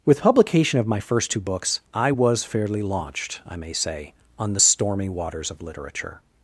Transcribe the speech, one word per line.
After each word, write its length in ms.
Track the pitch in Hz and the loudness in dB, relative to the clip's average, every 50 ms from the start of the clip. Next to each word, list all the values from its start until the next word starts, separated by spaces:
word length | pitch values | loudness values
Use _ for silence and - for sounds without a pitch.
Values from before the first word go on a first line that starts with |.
| _ | _
With 180 | 156 143 - | 4 4 6
publication 580 | - 220 254 269 214 - - 160 156 - - 127 | 6 6 6 6 4 6 4 2 2 4 2 0
of 80 | 107 | 2
my 120 | 110 113 104 | 2 -2 -2
first 300 | - - 120 117 - - | -2 0 0 0 0 -2
two 100 | - 110 | -4 -4
books, 400 | 95 98 92 92 - - - - _ _ - | -2 -4 -4 -4 -2 -4 -4 -4 _ _ -4
I 180 | 110 117 139 | 0 0 2
was 360 | 143 123 123 120 120 113 - | 2 4 4 2 2 0 -2
fairly 400 | - - 110 107 101 107 104 104 | -4 -2 -2 -2 0 -2 -4 -2
launched, 580 | 95 98 92 82 85 85 - - - - - _ | -2 -2 -4 -4 -6 -8 -10 -10 -10 -12 -14 _
I 100 | - 90 | -14 -12
may 160 | 85 80 80 82 | -12 -10 -8 -6
say, 400 | - - 85 80 76 76 - _ _ _ _ _ | -6 -4 -4 -6 -8 -10 -14 _ _ _ _ _
on 160 | - 110 104 101 | -6 -4 -2 2
the 80 | 98 | 4
stormy 500 | - - - - 110 101 101 98 95 95 | 4 4 4 2 0 0 0 -2 -2 -4
waters 420 | 92 87 85 80 80 80 76 - | -4 -4 -6 -6 -6 -8 -8 -8
of 120 | 80 76 | -10 -10
literature. 580 | 87 82 78 - 71 69 - - - 82 82 - _ _ _ _ | -12 -12 -12 -12 -12 -10 -10 -10 -10 -10 -14 -16 _ _ _ _